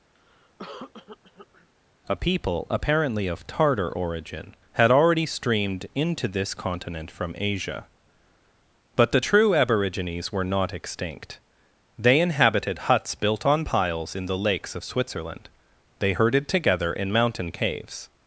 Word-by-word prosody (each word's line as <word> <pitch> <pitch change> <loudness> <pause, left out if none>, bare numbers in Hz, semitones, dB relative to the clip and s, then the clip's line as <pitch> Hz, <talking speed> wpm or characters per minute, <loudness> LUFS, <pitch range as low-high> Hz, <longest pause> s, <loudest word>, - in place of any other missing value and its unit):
A 100 - -1
people, 180 +1 -2
apparently 145 -10 0
of 85 -2 -6
Tartar - - +1
origin, 85 -3 -7 0.2
had 115 0 +5
already 160 +4 +6
streamed 105 -10 -2
into 160 +3 -1
this 95 0 -3
continent 85 -3 -7
from 85 -2 -7
Asia; 100 -2 -4 1.1
but 120 - +5
the 130 -2 +3
true 205 - +5
aborigines 100 - 0
were 95 -2 -1
not 95 0 -1
extinct; 85 - -9 0.6
they 125 +5 +6
inhabited 140 - +2
huts - - +3
built 105 +3 -1
on 150 +3 +3
piles 85 - -2
in 95 - -5
the 95 0 -3
lakes 100 -3 -1
of - - -8
Switzerland; - - -5 0.5
they 100 -1 +1
herded 125 +8 +2
together 90 - +2
in 100 0 -4
mountain 115 -6 +1
caves. - - -5
100 Hz, 125 wpm, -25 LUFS, 90-135 Hz, 1.1 s, already